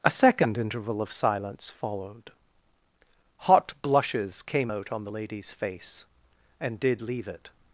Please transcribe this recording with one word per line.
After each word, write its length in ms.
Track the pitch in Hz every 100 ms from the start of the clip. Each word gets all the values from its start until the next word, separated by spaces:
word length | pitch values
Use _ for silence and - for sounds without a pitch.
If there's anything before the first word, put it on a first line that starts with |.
A 60 | -
second 480 | - 262 247 127 113
interval 440 | 110 117 107 104
of 120 | 107
silence 600 | - 117 101 101 - - -
followed. 520 | 113 101 95 113 - _ _ _ _ _ _ _ _ _ _ _
Hot 320 | - 185 - -
blushes 600 | 143 139 - 120 101 -
came 300 | - 139 120
out 240 | 104 98
on 120 | 110
the 60 | 101
lady's 440 | 107 107 107 98
face, 520 | - 104 92 - - - _ _ _ _ _
and 180 | 139 110
did 240 | 135 110
leave 280 | 110 123 101
it. 220 | 87 - _ _